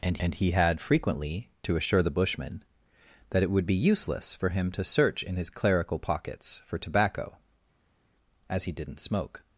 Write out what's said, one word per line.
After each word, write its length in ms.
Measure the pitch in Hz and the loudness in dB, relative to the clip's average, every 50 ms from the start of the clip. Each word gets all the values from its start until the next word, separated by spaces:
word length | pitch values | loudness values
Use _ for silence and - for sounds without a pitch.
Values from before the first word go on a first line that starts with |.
| - | 0
And 140 | 90 87 - | -2 0 0
and 140 | 90 87 78 | 0 -2 0
he 160 | - 95 90 | 2 2 2
had 300 | 85 95 87 85 85 78 | 4 4 4 4 4 0
frequently 680 | - - 147 - - 101 80 73 76 73 80 95 120 _ _ _ | 0 0 0 2 2 -2 -2 -2 -4 -4 -6 -6 -8 _ _ _
to 140 | - - 85 | -2 0 0
assure 260 | 80 - - - 95 | 0 2 2 2 4
the 80 | 85 82 | 4 2
bushman 520 | 73 87 92 - - - 69 65 92 - _ _ _ _ _ _ _ _ _ _ - _ _ _ | 2 0 0 0 -2 -6 -8 -10 -10 -14 _ _ _ _ _ _ _ _ _ _ -20 _ _ _
that 120 | - 95 | 2 2
it 80 | 95 87 | 2 4
would 160 | 98 98 87 | 2 2 2
be 80 | 87 95 | 2 0
useless 600 | 92 113 104 107 - - - 73 - - - - | 4 4 4 2 2 0 -4 -4 -4 -4 -8 -6
for 160 | - - 90 | -2 -2 0
him 200 | 87 92 92 92 | 0 0 0 0
to 120 | 90 - 95 | -2 -2 -4
search 380 | - - - 147 107 - - | 0 2 4 4 4 2 -2
in 140 | - 95 92 | -6 -4 -4
his 140 | 90 85 - | -4 -4 -6
clerical 480 | - - - 104 95 87 82 - 87 78 | -6 0 2 4 4 4 2 0 -4 -4
pockets 640 | - - 80 76 - - - - - - - - _ | -2 -2 -2 -2 -4 -8 -10 -8 -6 -8 -8 -8 _
for 120 | _ - 82 | _ -8 -6
tobacco, 600 | - 87 76 101 104 98 - - - - - - _ _ _ _ _ _ _ _ _ _ _ _ _ _ _ _ _ _ _ _ _ _ | -6 0 2 2 2 2 0 -6 -8 -8 -12 -20 _ _ _ _ _ _ _ _ _ _ _ _ _ _ _ _ _ _ _ _ _ _
as 160 | 95 92 | -4 -2
he 100 | - 92 | -2 -2
didn't 280 | 76 - 76 69 - - | -6 -6 -8 -8 -8 -8
smoke. 440 | - - 110 101 76 - - - _ _ _ | -4 -2 -2 -2 -2 -6 -10 -20 _ _ _